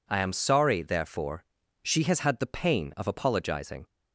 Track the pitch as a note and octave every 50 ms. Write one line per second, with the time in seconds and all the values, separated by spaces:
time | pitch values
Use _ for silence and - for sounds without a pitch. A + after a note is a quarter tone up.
0 | _ _ G#2 G2 F#2+ F#2+ F#2 - - - C3+ C#3+ D3+ D3 A2+ F2 D2+ - F2+ E2
1 | D#2+ - - F2 D2+ C#2+ D2+ E2 _ _ _ _ _ _ _ _ _ - - D#3+
2 | D#3 E3+ F3+ - - D3 B2+ - B2+ - - - - F3+ D3 G2+ D2+ C#2 - -
3 | - G2+ G2 - - C3+ A#2 F#2 - - D#2+ C#2+ C#2+ - D2 C2+ - _ _ _
4 | _ _